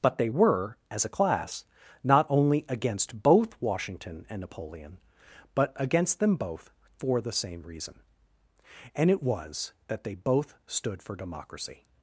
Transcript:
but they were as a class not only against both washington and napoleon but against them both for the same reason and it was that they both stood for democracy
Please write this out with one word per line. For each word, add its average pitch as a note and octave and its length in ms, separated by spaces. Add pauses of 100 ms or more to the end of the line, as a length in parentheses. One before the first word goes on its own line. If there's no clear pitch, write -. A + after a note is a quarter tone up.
but E3 160
they A#2 120
were A#2 500 (140)
as B2 140
a - 40
class - 560 (380)
not C#3 260
only D3 400
against A2 540
both G#3 380
washington F#2 680
and G#2 120
napoleon E2 580 (560)
but C3+ 220
against E3 440
them G#3 160
both E2+ 340 (280)
for B2+ 220
the G#2+ 120
same F2 300
reason E2 380 (920)
and D#3+ 160
it G3 120
was E2+ 500 (160)
that - 160
they G2+ 100
both C3 400 (120)
stood G2 360
for G2+ 140
democracy D#2 680 (180)